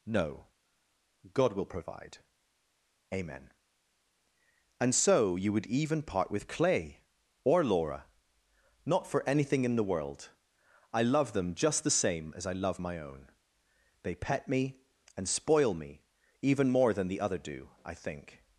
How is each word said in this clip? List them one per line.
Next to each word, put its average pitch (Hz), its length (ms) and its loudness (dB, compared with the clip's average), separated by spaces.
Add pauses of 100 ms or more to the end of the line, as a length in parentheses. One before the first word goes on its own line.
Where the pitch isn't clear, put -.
"No. 85 420 -2 (840)
God 127 200 4
will 95 120 -2
provide" - 520 -12 (960)
"Amen. 73 400 -10 (1300)
And 123 160 2
so 120 400 4
you 98 180 0
would 107 140 0
even 151 340 0
part 95 300 -2
with 101 160 -4
Clay? 117 540 -2 (420)
Or 170 200 4
Laura!" 82 440 0 (760)
"Not 170 200 0
for - 220 -2
anything 139 360 2
in 120 120 0
the 113 80 2
world. 78 480 -4 (600)
I 117 100 2
love 127 300 2
them 90 220 -2
just 151 280 0
the 139 80 0
same 82 440 0
as 90 100 -10
I 92 80 -4
love 92 280 -2
my 87 180 -4
own: 67 320 -14 (760)
They 90 120 -4
pet - 320 -4
me 131 380 -2 (320)
and 95 100 -6
spoil 147 460 2
me 73 320 -10 (360)
even 135 280 4
more 127 240 4
than 92 160 -2
the 92 100 -4
other 95 180 -2
do, 67 340 -10 (120)
I 85 100 -10
think. - 500 -12 (140)